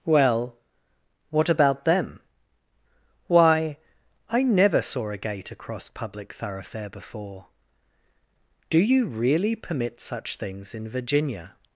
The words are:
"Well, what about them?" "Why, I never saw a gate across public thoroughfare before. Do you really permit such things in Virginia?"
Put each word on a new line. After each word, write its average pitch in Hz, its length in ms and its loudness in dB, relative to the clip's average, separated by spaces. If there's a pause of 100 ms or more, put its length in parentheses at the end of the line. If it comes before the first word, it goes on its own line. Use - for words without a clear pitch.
"Well, 127 500 2 (720)
what 151 200 2
about 143 360 2
them?" 165 360 0 (1040)
"Why, 160 500 4 (520)
I 247 140 2
never 190 380 4
saw 110 280 -4
a 104 80 -6
gate 101 340 -8
across - 380 -10
public 104 440 -10
thoroughfare 104 560 -8
before. 98 580 -14 (1200)
Do 160 100 4
you 240 260 2
really 147 500 0
permit 135 460 -6
such - 360 -6
things 98 360 -10
in 110 160 -8
Virginia?" 123 680 -4 (200)